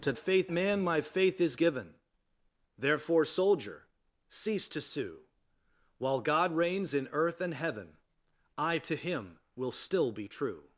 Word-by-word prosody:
To 140 - +1
faith 185 +8 +1
man 195 +4 +2
my 170 -4 +2
faith 185 +3 +1
is 170 -2 +3
given, 130 - 0 0.8
Therefore, 150 +4 +3
soldier, 190 +6 +2 0.4
cease 210 -3 +1
to - - -3
sue; 390 0 -4 0.7
While 135 0 -1
God 155 +6 +3
reigns 170 0 +1
in 140 -2 -1
earth 170 +3 0
and 180 -2 -2
heaven, 105 - -6 0.6
I 165 -1 +1
to 165 0 -2
him 130 - -6 0.2
will 125 0 -4
still 180 -4 +1
be 105 -1 -10
true! - - -6
165 Hz, 145 wpm, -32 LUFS, 135-185 Hz, 0.8 s, is